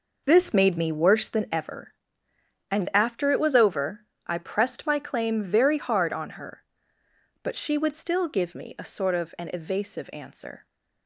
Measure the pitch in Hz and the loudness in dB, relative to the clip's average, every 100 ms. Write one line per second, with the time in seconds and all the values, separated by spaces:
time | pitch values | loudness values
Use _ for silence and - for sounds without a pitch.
0 | _ _ - 349 349 196 196 170 165 151 | _ _ 4 6 6 4 4 2 -2 2
1 | 170 220 - 220 - 156 - - - _ | 4 4 2 -2 -2 -4 -6 -14 -16 _
2 | _ _ _ _ _ _ _ 208 180 202 | _ _ _ _ _ _ _ -4 0 0
3 | 233 - 285 277 302 262 214 165 143 208 | 0 0 0 2 4 6 4 2 -6 -8
4 | _ _ - 170 - - 254 - - 294 | _ _ -6 -6 -4 0 0 0 -2 -4
5 | 294 240 226 220 190 208 269 302 - 214 | -2 -4 -2 -2 0 2 2 0 -2 0
6 | 170 156 147 - 143 - _ _ _ _ | 0 -4 -8 -12 -14 -16 _ _ _ _
7 | _ _ _ _ - - - 294 311 - | _ _ _ _ -8 -6 -2 0 0 0
8 | - 349 339 196 175 - - - 175 - | 0 0 0 -2 -2 -6 -12 -10 -6 -2
9 | 190 175 170 - 175 175 160 190 202 - | 0 0 -4 -8 -8 -8 -4 -2 -2 -6
10 | - 151 135 - - - _ _ _ _ | -8 -12 -8 -8 -8 -14 _ _ _ _